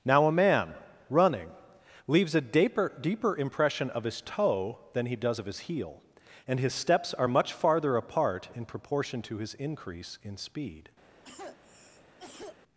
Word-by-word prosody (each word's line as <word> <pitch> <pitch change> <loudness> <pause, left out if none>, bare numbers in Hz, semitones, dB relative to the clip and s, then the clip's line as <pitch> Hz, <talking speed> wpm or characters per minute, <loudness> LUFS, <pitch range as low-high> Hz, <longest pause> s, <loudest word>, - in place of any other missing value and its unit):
Now 140 +4 +7
a 155 - +5
man, 155 - +4 0.4
running, - - +4 0.6
leaves 165 +3 +4
a 160 - +4
deeper 160 - +2
deeper 205 +4 -1
impression 140 0 0
of 120 - -5
his 115 0 -5
toe 120 - -1
than 120 -1 -1
he 125 0 -4
does 120 0 -2
of 115 - -8
his 100 - -8
heel, - - -8 0.5
and 130 0 -1
his 130 0 0
steps 175 +7 +2
are 125 - +1
much 125 +2 +2
farther 155 -5 +2
apart 95 -4 -1
in 120 -1 -10
proportion 140 0 -5
to 110 0 -9
his 110 +1 -8
increase 135 - -9
in 100 -2 -13
speed. 95 - -10
130 Hz, 150 wpm, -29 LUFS, 115-155 Hz, 0.6 s, Now